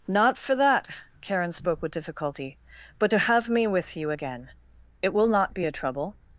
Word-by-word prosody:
"Not 210 +6 +4
for 265 - -1
that," 275 0 +4 0.3
Karen 180 -3 -2
spoke 165 0 -3
with 160 - -4
difficulty. 150 -4 -7 0.4
"But 215 0 +2
to 215 - +4
have 235 +2 +3
me 235 -1 +2
with 185 -6 -1
you 155 -1 -3
again. 135 -4 -7 0.5
It 190 +1 +1
will 215 +2 +4
not 200 -4 +2
be 180 -3 -2
a 155 - -1
trouble?" 145 +6 -5
180 Hz, 190 wpm, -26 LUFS, 150-215 Hz, 0.5 s, Not